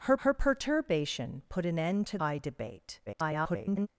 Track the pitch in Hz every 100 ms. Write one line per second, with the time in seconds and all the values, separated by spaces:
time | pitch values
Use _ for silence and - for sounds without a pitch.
0 | - 262 269 277 277 269 - 302 - 160
1 | 147 - 123 135 - 185 175 170 165 196
2 | 202 202 151 147 143 - 113 107 - -
3 | - 101 156 151 160 180 190 196 202